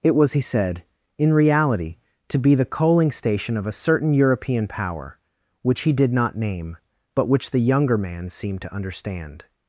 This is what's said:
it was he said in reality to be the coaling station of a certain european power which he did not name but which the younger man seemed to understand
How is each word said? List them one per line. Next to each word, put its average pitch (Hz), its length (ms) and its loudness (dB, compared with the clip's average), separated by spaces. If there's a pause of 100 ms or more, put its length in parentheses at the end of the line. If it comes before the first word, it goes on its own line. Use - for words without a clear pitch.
it 160 120 4
was 147 180 4
he 143 80 2
said 95 420 -2 (360)
in 156 140 4
reality 147 640 2 (320)
to 139 100 -2
be 139 160 4
the 127 100 2
coaling 160 460 2
station 107 440 -2
of 104 120 -4
a 107 40 -4
certain 156 420 0
european 127 540 2
power 82 520 -8 (440)
which 127 200 0
he 156 100 2
did 131 200 2
not 120 240 0
name 90 420 -6 (360)
but 131 140 0
which 131 220 0
the 131 100 0
younger 123 380 2
man 87 320 -6
seemed - 320 -6
to - 120 -12
understand 90 720 -8 (240)